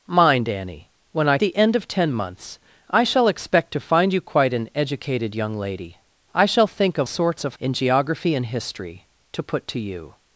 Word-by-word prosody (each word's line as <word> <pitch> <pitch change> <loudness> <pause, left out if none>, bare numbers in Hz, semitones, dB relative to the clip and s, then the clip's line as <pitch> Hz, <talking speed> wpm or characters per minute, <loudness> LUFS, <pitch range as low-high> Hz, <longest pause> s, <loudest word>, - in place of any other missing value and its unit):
"Mind, 150 -10 +5
Annie, 95 -4 -8 0.2
when 155 -2 +1
I 140 - +5
the 200 -3 0
end 215 +3 +4
of 230 - -2
ten 175 -6 0
months, 100 -6 -7 0.3
I 230 +3 +5
shall 245 -1 +4
expect 180 -3 +1
to 150 - -3
find 170 +6 +3
you 190 - +1
quite 140 -6 +2
an 115 -2 -3
educated 135 -6 -3
young 110 -1 -4
lady. 95 -4 -8 0.3
I 185 +3 +5
shall 215 +1 +4
think 190 -3 -1
of 140 -4 0
sorts 170 +4 -2
of 140 - -5
in 130 0 -3
geography 135 +6 +1
and 130 -3 -2
history, 105 -7 -8 0.3
to - - -5
put - - -6
to - - -5
you." 90 - -9
140 Hz, 195 wpm, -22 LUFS, 110-175 Hz, 0.3 s, Mind